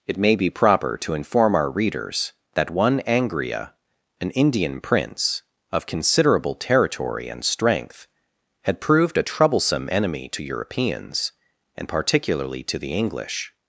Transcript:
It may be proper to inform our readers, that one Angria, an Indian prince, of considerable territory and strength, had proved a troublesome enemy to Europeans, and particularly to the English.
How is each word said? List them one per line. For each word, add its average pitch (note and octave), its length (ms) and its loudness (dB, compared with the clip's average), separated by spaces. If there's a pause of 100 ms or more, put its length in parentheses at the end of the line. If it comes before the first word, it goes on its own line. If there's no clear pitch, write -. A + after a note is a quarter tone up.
It - 100 -4
may G#2+ 180 4
be F#2 140 0
proper F2 480 4
to - 160 -4
inform G2+ 420 2
our D2 140 2
readers, C#2 640 -4 (220)
that D#2 160 0
one A#2 300 2
Angria, D#2 720 -2 (500)
an F2+ 100 -2
Indian G#2+ 500 2
prince, - 640 -2 (280)
of E2+ 160 -2
considerable F#2 680 2
territory B1 760 0
and A#1+ 160 -10
strength, - 600 -2 (560)
had - 180 -2
proved D#3+ 360 2
a - 60 2
troublesome G#2 680 0
enemy E2 400 -2
to - 140 -8
Europeans, C2 880 -4 (440)
and - 120 -8
particularly D2 760 0
to - 140 -4
the C#2 140 -6
English. F2 600 -4 (140)